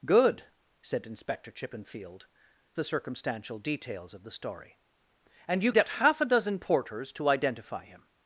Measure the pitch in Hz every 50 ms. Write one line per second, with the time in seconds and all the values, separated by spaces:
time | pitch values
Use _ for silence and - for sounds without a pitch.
0 | - 127 175 233 262 220 - - - _ _ _ _ _ _ _ - - - 120
1 | - 113 110 - - - 110 - - 113 - - 131 - - 110 101 - - 113
2 | 95 87 90 95 - _ _ _ _ _ _ _ _ _ _ 165 151 - - 147
3 | - 131 127 - - 135 117 110 107 - 117 104 107 151 151 143 - 123 107 90
4 | 87 87 - 92 92 110 - - - 117 95 82 - - _ _ _ _ _ _
5 | _ _ _ _ _ _ _ - - - 180 190 190 247 208 220 185 - - -
6 | 226 302 311 - 302 233 247 233 180 208 202 180 - - 175 135 117 - 107 110
7 | 131 - - - 147 143 139 131 147 135 117 110 107 - 117 92 90 92 92 -
8 | _ _ _ _ _